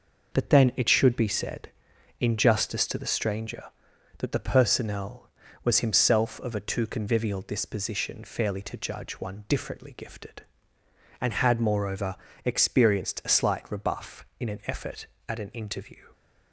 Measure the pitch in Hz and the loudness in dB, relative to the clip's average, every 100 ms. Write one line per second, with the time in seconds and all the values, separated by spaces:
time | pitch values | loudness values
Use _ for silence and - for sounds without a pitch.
0 | _ _ _ - - 143 131 - - - | _ _ _ -2 6 8 8 4 2 4
1 | 131 120 107 - - - - _ _ _ | 4 4 0 0 -4 -8 -12 _ _ _
2 | _ _ 117 110 123 107 - 113 - - | _ _ 0 4 4 4 0 -4 -4 -4
3 | - - 110 107 110 - - _ _ _ | -4 -2 -2 -2 -6 -10 -14 _ _ _
4 | _ - 123 - - 131 117 - 110 101 | _ -6 -4 -2 4 6 6 2 0 -2
5 | 98 - - _ - - - - 117 - | -6 -10 -20 _ -20 -4 0 2 2 2
6 | - 110 113 - 123 110 - - 110 113 | 4 4 2 -4 -6 -6 -4 -2 -2 -2
7 | 104 113 110 98 - 101 - 107 - 104 | 0 0 0 -4 -4 -6 -4 -6 -4 -4
8 | - 104 104 - 107 98 - 110 - 104 | -6 -8 -10 -2 -2 -2 -6 -8 -8 -8
9 | 101 - 95 101 104 139 - - - - | -10 -8 -8 -8 -2 -2 -2 -12 -12 -14
10 | - - - - - _ _ _ _ _ | -14 -14 -16 -18 -20 _ _ _ _ _
11 | _ - 123 - 127 117 113 104 98 98 | _ -4 -4 2 2 4 2 2 -2 -4
12 | 98 98 - - 123 - - - 113 101 | -6 -6 -16 -6 -4 0 2 6 6 4
13 | - - - - 110 95 - 101 - - | -2 -8 0 2 2 0 -4 -4 -2 -4
14 | - - - _ 117 104 - - - - | -10 -18 -20 _ -6 -6 -6 -6 -8 -10
15 | - _ - 113 98 120 104 - - - | -16 _ -8 -8 -6 -8 -6 -8 -10 -18
16 | - _ _ _ _ | -20 _ _ _ _